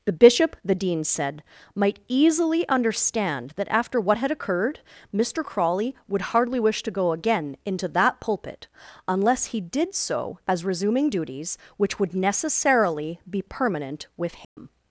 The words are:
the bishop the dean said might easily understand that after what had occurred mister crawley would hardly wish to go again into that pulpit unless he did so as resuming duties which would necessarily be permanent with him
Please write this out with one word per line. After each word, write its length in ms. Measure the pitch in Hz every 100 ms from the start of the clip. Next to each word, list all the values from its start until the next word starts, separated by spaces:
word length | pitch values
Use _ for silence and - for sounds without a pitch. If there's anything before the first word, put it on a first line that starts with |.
the 80 | -
bishop 420 | 160 240 - 330 -
the 80 | 175
dean 300 | 190 185 165
said 400 | 156 - 139 151 _ - -
might 240 | - 202 202 _
easily 600 | 254 311 311 330 330 -
understand 840 | 262 226 214 - 233 190 139 120
that 120 | - 196
after 300 | 226 240 247
what 180 | 190 214
had 140 | 269
occurred 480 | 302 - 180 220 311 _ - -
mister 300 | 196 240 -
crawley 500 | 294 - 170 185 240 - -
would 260 | 196 -
hardly 260 | 233 240 247
wish 220 | 214 214
to 80 | 233
go 200 | 196 180
again 440 | 160 220 214 147 135 -
into 200 | 185 175
that 300 | 170 226 -
pulpit 460 | - 202 135 - - _ - - -
unless 380 | 185 208 254
he 160 | - 226
did 320 | 175 269 349
so 460 | - - 131 - - -
as 180 | 180
resuming 460 | 185 175 202 247 294
duties 480 | 202 143 131 165 - - -
which 220 | 202 -
would 160 | 196
necessarily 1040 | 185 190 202 311 - 285 254 190 151 156 170 -
be 140 | 196
permanent 640 | - - 247 156 135 151 - -
with 160 | 175
him 380 | - - - - _ _